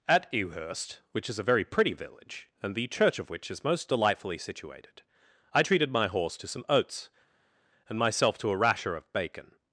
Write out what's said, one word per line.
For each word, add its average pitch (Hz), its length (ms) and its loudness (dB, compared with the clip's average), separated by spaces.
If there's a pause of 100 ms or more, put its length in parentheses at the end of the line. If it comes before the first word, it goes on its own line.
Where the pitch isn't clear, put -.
At 175 260 4
Ewhurst, 85 640 -6 (120)
which - 180 -4
is 110 80 -6
a 107 60 -6
very 117 200 4
pretty 190 300 0
village, - 560 -14 (120)
and 101 140 -4
the 117 120 -4
Church - 320 2
of 92 100 -10
which 85 220 -8
is 90 120 -10
most 160 240 -2
delightfully 104 500 2
situated, - 680 -14 (500)
I 143 80 4
treated 151 320 2
my 113 160 2
horse 90 300 -2
to - 120 -14
some - 200 -10
oats, - 420 0 (760)
and 110 100 -6
myself 113 420 2
to 110 100 0
a 95 80 2
rasher 104 380 2
of - 160 -12
bacon. 82 420 -6 (180)